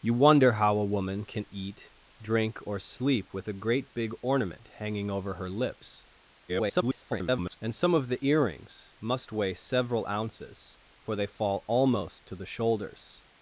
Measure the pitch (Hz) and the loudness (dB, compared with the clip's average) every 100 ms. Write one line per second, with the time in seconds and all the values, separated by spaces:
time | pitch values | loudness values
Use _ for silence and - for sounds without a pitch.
0 | 110 120 143 151 131 110 107 104 104 101 | 0 6 8 10 8 6 4 4 2 0
1 | 95 98 104 110 101 98 95 101 - - | 0 -4 -6 -8 -8 -8 -8 -10 -20 -20
2 | - - 110 113 110 - - 101 - - | -20 -16 -2 0 0 -4 -6 -6 -6 -2
3 | 131 127 95 95 110 98 110 127 - - | 2 2 0 -8 -6 -4 0 0 -2 -4
4 | 113 113 123 135 98 - - - 107 104 | -4 -4 0 2 0 -4 -16 -8 -4 -2
5 | 101 98 98 90 92 98 120 - - - | -2 -4 -4 -6 -6 -4 -4 -6 -16 -18
6 | - - - - - 92 104 - 120 - | -20 -20 -20 -20 -4 0 2 2 0 -2
7 | - 101 85 127 87 - 110 - 180 165 | -4 -2 0 0 -2 -4 -6 0 4 4
8 | 123 123 139 156 120 71 - - - - | 2 0 2 4 2 -2 -14 -18 -18 -10
9 | 110 127 - 107 98 90 - 127 123 117 | -4 -4 -2 -2 -2 -2 -2 -2 0 -2
10 | 98 104 110 - - - - - - - | -2 -4 -4 -8 -14 -14 -16 -18 -20 -14
11 | - 104 101 - 107 98 - 120 135 110 | -4 -2 -2 0 0 0 2 4 4 2
12 | 87 - - 90 92 - 117 110 98 - | -2 -10 -14 -12 -10 -2 0 0 -4 -10
13 | - - - - | -14 -16 -20 -20